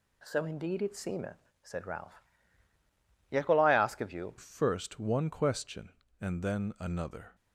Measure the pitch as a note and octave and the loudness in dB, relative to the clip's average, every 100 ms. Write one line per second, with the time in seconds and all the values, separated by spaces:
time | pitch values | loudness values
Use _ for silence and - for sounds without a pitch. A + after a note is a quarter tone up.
0 | _ _ - D3 D#3+ D#3 E3 F#3 G3+ G3+ | _ _ -4 -2 -2 -4 -4 -2 -4 -4
1 | - F#3+ - - _ _ - F2 F#2+ D#2+ | -6 -4 -6 -10 _ _ -10 -8 -6 -8
2 | - - _ _ _ _ _ _ _ _ | -10 -18 _ _ _ _ _ _ _ _
3 | _ _ _ C3+ C#3 D#3 D#3 B2+ G#2 - | _ _ _ -2 4 6 8 8 4 0
4 | G2+ F2+ F2+ - - - C3+ F2+ - - | -6 -6 -8 -10 -20 0 2 2 -4 -6
5 | G#2+ B2 D#3 - D3 - - - - _ | 0 0 0 0 0 0 -8 -12 -14 _
6 | _ _ G2 F2 G2 G2+ G2+ - F2+ F2 | _ _ -4 0 0 0 -2 -4 -2 -2
7 | D#2+ - - _ _ | -4 -8 -16 _ _